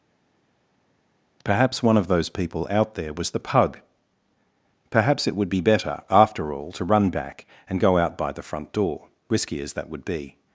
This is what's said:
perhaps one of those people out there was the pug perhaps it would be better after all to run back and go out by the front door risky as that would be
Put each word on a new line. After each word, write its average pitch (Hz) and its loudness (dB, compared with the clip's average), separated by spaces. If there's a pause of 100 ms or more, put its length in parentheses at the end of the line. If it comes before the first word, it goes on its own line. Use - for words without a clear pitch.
(1400)
perhaps 120 0
one 113 6
of 87 2
those 85 2
people 85 -6
out 107 0
there 78 -8
was - -6
the - -6
pug 101 0 (1120)
perhaps 123 2
it 113 -2
would 98 -2
be 92 0
better 87 2
after 92 4
all 73 -10
to - -8
run 101 4
back 71 -8 (220)
and 95 -4
go 95 4
out 85 0
by 73 -2
the 73 -12
front 76 -10
door 87 -4 (200)
risky 107 -2
as 73 -10
that 76 -8
would 73 -12
be 73 -8 (180)